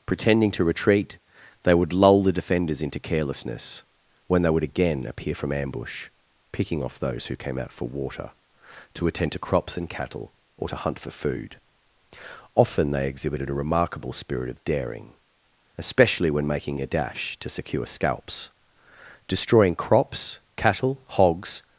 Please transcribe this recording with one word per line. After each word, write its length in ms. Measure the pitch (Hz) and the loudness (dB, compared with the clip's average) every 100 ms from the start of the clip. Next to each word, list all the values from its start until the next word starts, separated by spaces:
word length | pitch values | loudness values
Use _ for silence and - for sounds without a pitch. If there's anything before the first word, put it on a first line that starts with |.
Pretending 460 | - 92 117 110 107 | -2 0 4 6 4
to 120 | - | 2
retreat, 540 | 85 82 - 104 - - _ _ - _ | 0 2 4 4 2 -12 _ _ -20 _
they 100 | 90 | 2
would 200 | 87 85 | 4 4
lull 300 | 90 98 101 | 6 8 8
the 100 | 95 | 6
defenders 480 | 87 - 90 85 71 | 0 0 0 0 -2
into 180 | 76 85 | -4 -6
carelessness, 840 | - 80 71 67 64 57 - - _ _ _ _ _ | -2 -2 -2 -4 -6 -6 -6 -6 _ _ _ _ _
when 140 | 90 | 2
they 80 | 85 | 4
would 140 | 80 | 2
again 420 | 76 - 90 71 | 0 0 0 0
appear 300 | 57 - 80 | -6 -6 -6
from 160 | 73 71 | -4 -4
ambush, 580 | 71 69 60 58 - - _ _ _ _ | -4 -4 -6 -10 -12 -14 _ _ _ _
picking 320 | - 101 80 | -6 -4 -4
off 160 | 64 - | -6 -6
those 280 | 69 58 - | -6 -6 -8
who 80 | |
came 240 | 64 69 65 | -8 -6 -6
out 120 | 60 | -8
for 160 | - 62 | -10 -8
water, 440 | 69 67 - - _ _ _ - - - | -6 -8 -8 -14 _ _ _ -20 -20 -14
to 120 | - 85 | -4 -2
attend 240 | - 80 | 0 -4
to 60 | - | -4
crops 380 | - 90 - - | 0 0 0 -8
and 120 | 82 | -6
cattle, 440 | - 64 - 50 _ _ _ | -8 -8 -8 -14 _ _ _
or 100 | - | -8
to 80 | 65 | -4
hunt 240 | - - | -4 -4
for 100 | 67 | -10
food; 500 | - 73 60 50 - _ _ _ _ _ - - - - - | -6 -4 -4 -8 -16 _ _ _ _ _ -20 -18 -20 0 4
often 360 | 120 - 76 | 4 4 0
they 180 | 71 69 | 0 -2
exhibited 400 | 67 73 69 67 | -2 -4 -2 -4
a 100 | 69 | -4
remarkable 540 | 73 82 85 78 64 | 0 0 0 -4 -6
spirit 340 | 64 - 65 64 | -6 -4 -4 -4
of 160 | 60 | -6
daring, 520 | - 73 60 57 52 - _ _ _ _ _ - | -4 -2 -4 -10 -14 -20 _ _ _ _ _ -4
especially 520 | - - 117 - 85 | 0 4 4 4 0
when 180 | 73 73 | 0 0
making 320 | 71 - 69 | -2 -4 -6
a 60 | 67 | -2
dash 520 | 82 60 - - - | -2 -4 -8 -10 -8
to 100 | - | -6
secure 360 | - - 69 57 | -6 -4 -4 -2
scalps. 680 | - 73 64 - - - _ _ _ _ - - - - | 0 -2 -2 -6 -8 -8 _ _ _ _ -20 -20 -20 -2
Destroying 480 | 92 - 117 95 80 | -2 4 6 6 2
crops, 640 | - 113 - - - - _ - | 2 2 2 -4 -4 -6 _ 0
cattle, 460 | 110 95 131 135 - | 2 2 -2 -4 -6
hogs 540 | - 92 85 98 - _ | 4 4 4 -4 -6 _